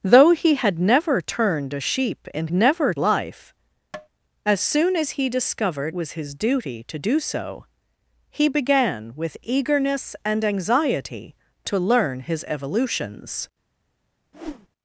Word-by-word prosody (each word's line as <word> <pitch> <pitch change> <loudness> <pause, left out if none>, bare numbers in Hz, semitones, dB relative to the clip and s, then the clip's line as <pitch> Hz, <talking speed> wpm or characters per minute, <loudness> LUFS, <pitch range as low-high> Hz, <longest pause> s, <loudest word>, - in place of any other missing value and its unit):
Though 260 - +9
he 330 -2 +4
had 205 -11 0
never 260 - +3
turned 155 - -1
a - - -4
sheep 245 - -2
in 160 +2 -4
never 255 - +3
life, - - -1 0.9
as 205 -2 +3
soon 345 +5 +2
as 310 -4 -1
he 270 -1 -1
discovered 190 - -2
was 170 -4 -5
his 145 -3 -8
duty 215 - -2
to 155 - -9
do 250 - +1
so - - -6 0.7
he 300 0 +2
began 260 - +1
with 160 -1 -6
eagerness 275 +2 -1
and 215 +1 -1
anxiety 215 - -1 0.3
to 200 -3 -1
learn 180 - +2
his 160 +3 -5
evolutions. 155 - -4
220 Hz, 125 wpm, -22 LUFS, 165-275 Hz, 0.9 s, Though